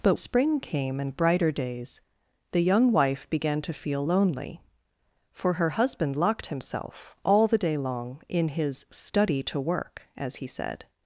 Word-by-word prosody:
But - - +5
spring 290 +5 +2
came 135 - -3
and 140 -1 -4
brighter 165 0 +3
days, 125 -4 -6 0.5
the 175 - +3
young 210 +8 +5
wife 135 -10 +2
began 150 -1 0
to 165 - -4
feel 145 -1 -3
lonely; 180 -3 0 0.7
for 180 - 0
her 165 -2 +1
husband 170 - 0
locked 205 +9 +1
himself, 135 -4 -4
all 210 +3 +6
the 225 - +3
day 165 -7 0
long, 130 0 -5
in 170 -2 +1
his 145 -3 -2
study 190 -10 +1
to 140 - -3
work, 170 +6 -4
as - - -6
he - - -8
said. - - -6
160 Hz, 165 wpm, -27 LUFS, 140-185 Hz, 0.7 s, all